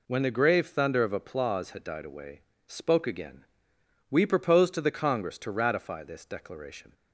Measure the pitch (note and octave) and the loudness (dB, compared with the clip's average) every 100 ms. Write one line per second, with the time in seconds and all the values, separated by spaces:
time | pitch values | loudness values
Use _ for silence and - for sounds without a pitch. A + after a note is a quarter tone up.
0 | - B2+ C3+ A2+ D3 F3 F3 - C#3 B2+ | -2 -2 0 2 4 4 2 0 2 2
1 | A2 G2 - C3+ B2 F#2+ F2+ F2+ F2 D#2 | 2 -2 -4 -2 0 -2 -4 -12 -10 -8
2 | D2+ C#2+ C#2+ C#2+ _ _ _ - - E3 | -10 -12 -14 -16 _ _ _ -8 2 2
3 | C3 F2 D2+ C2 _ _ _ _ _ _ | 2 -8 -12 -14 _ _ _ _ _ _
4 | _ D3 G3+ F#3+ - E3+ F#3 - C#3+ - | _ 2 4 0 6 6 6 2 -2 0
5 | D3+ A#2+ F2 - - G2+ A#2 G#2 - E2 | -2 0 -4 -8 -6 -2 0 -2 -6 -10
6 | D2+ E2 - G2+ - D#2+ C#2+ - A1+ _ | -10 -16 -10 -12 -10 -14 -12 -16 -20 _
7 | _ | _